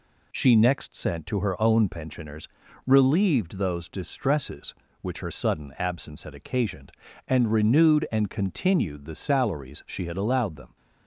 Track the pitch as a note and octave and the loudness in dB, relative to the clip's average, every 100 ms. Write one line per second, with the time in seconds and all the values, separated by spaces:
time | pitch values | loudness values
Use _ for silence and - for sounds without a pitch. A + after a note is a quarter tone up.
0 | _ _ _ - C3 A2+ A#2 C3+ - - | _ _ _ 0 4 6 6 2 -6 -6
1 | G#2+ E2+ - G2+ G2 F2+ A2+ A2+ G#2+ - | -4 -4 -4 -2 -2 2 2 4 2 -2
2 | D#2 - D2+ D2+ - _ - - - C3+ | -8 -8 -10 -10 -14 _ -20 -12 4 4
3 | C3 E3 G3+ C#3 E2+ F#2+ F#2+ F2 - G2 | 6 4 2 2 -2 -4 -2 -2 -6 -8
4 | F2 - C3 D3 - D2 - - _ _ | -8 -4 0 0 -2 -12 -14 -18 _ _
5 | F2+ F2 F2 - A#2 E2+ C#2+ - F2+ F2 | -8 -6 -8 -2 -2 -2 -6 -4 -4 -4
6 | - D2 - D2 - B2+ A2+ D2 C#2 _ | -10 -12 -12 -14 -4 -2 -2 -4 -18 _
7 | - - - C3 A2+ A2 G#2+ C#3+ E3 D3+ | -20 -20 -2 2 4 4 4 6 6 4
8 | D3+ A2 G#2 - F#2+ - F3+ F#3+ F2 D2 | 0 -2 -2 -2 -4 -2 0 2 0 -4
9 | C#2+ D#2 - C#3 A#2+ D#2 C2 - - - | -10 -8 0 0 0 -2 -8 -14 -12 -6
10 | E2+ E2+ G#2+ B2+ G#2 D2 B1 _ _ _ | -4 -2 0 0 -2 -6 -16 _ _ _